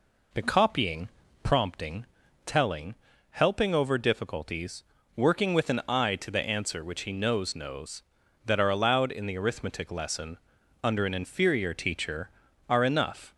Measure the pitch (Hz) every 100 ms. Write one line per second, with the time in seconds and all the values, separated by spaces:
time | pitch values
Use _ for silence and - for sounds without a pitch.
0 | _ _ _ - - 185 214 - 95 80
1 | 95 _ _ _ - 139 98 - 78 87
2 | 120 _ _ _ - 151 120 78 80 -
3 | _ _ _ - 165 196 208 165 135 131
4 | 117 110 104 80 - 82 87 - _ _
5 | _ - 135 175 196 170 151 151 - 127
6 | 113 95 - 101 101 107 104 85 80 87
7 | - 95 110 113 92 82 73 69 76 -
8 | _ _ _ _ - 104 101 98 113 131
9 | 131 95 101 92 107 - 98 - 85 85
10 | 73 - 80 85 _ _ _ _ 120 107
11 | 98 92 90 - 185 131 92 80 95 80
12 | - 76 90 _ _ _ - 120 127 151
13 | 107 - -